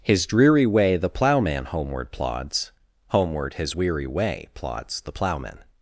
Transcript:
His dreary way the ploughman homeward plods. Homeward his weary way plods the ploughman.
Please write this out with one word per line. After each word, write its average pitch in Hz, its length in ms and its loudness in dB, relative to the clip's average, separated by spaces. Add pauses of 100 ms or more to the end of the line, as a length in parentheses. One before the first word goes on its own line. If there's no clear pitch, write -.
His 95 240 2
dreary 139 400 6
way 101 320 4
the 87 120 0
ploughman 101 560 0
homeward 69 460 -6
plods. 64 600 -6 (380)
Homeward 78 460 0
his 76 200 -6
weary 80 340 0
way 85 480 -4
plods - 460 -8
the - 120 -12
ploughman. 71 480 -4 (220)